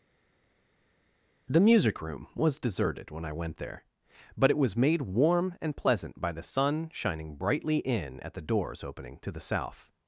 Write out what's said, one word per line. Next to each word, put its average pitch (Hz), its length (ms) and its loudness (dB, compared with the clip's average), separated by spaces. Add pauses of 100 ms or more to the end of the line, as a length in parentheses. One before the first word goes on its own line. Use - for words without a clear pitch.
(1500)
The 156 100 6
music 196 420 6
room 76 320 -8
was 151 240 2
deserted 95 500 -2
when 80 160 -6
I 78 80 -4
went 82 240 -4
there; - 280 -10 (520)
but 131 140 4
it 143 60 2
was 117 200 2
made 151 240 2
warm 165 640 2
and 156 120 -2
pleasant - 460 0
by 87 100 -2
the 80 120 -8
sun 151 500 -2
shining 78 440 -4
brightly 139 420 0
in 131 420 -2
at - 140 -12
the 82 80 -8
doors 78 400 -2
opening 69 380 -10
to - 100 -8
the 78 100 -8
south. 71 500 -6 (160)